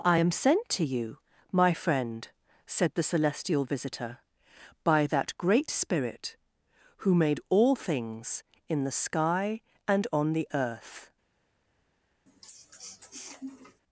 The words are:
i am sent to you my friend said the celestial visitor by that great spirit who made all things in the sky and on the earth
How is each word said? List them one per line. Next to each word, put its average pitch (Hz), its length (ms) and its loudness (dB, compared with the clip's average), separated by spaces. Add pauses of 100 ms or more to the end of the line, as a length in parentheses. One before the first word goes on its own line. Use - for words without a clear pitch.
i 175 140 4
am 170 160 4
sent 339 400 2
to 175 140 0
you 120 340 -4 (320)
my 180 220 4
friend 123 560 -2 (380)
said - 280 -2
the 165 80 0
celestial 147 600 0
visitor 123 540 -6 (680)
by 151 220 4
that - 300 -2
great 214 340 2
spirit - 680 -4 (600)
who 185 180 0
made 151 340 2
all 233 260 6
things 113 680 -6 (240)
in 147 160 0
the 135 80 -2
sky 180 680 -2 (260)
and 202 240 2
on 151 220 0
the 160 200 -2
earth 120 580 -6 (2750)